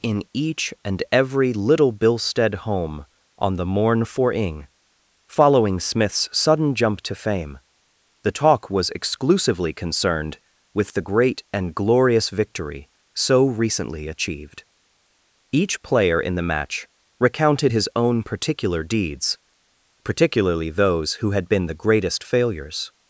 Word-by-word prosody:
In 105 -3 -3
each 160 +3 -3
and 100 -3 -4
every 130 0 +3
Little 130 +6 +3
Bilstead 110 0 +1
home 85 -8 -5 0.3
on 100 -2 -1
the 90 0 -4
morn 110 +5 +1
for 125 +2 0
ing 80 -9 -5 0.6
following 125 -11 +4
Smith's 105 +3 +1
sudden 155 -3 +3
jump 110 -4 0
to 100 - -6
fame, 90 -9 -5 0.6
the - - 0
talk 150 -4 +3
was 95 -2 0
exclusively 130 - +1
concerned 80 -2 -2 0.3
with - - -2
the - - -2
great 120 +5 +1
and 90 -5 -4
glorious 115 +2 +3
victory 95 -8 -6 0.2
so 130 0 +5
recently 110 - -2
achieved. 75 -1 -7 0.9
Each - - 0
player - - +2
in 90 - -4
the 90 - -2
match 80 -3 -4 0.3
recounted 140 +1 +3
his 110 -3 +1
own 120 -1 +2
particular 95 - -3
deeds, 80 - -1 0.7
particularly 90 - +1
those 85 -3 +1
who 105 - -3
had 100 -3 -2
been 95 -3 +1
the 80 - -7
greatest 110 +5 +1
failures. 110 - -2
105 Hz, 130 wpm, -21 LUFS, 85-125 Hz, 0.9 s, so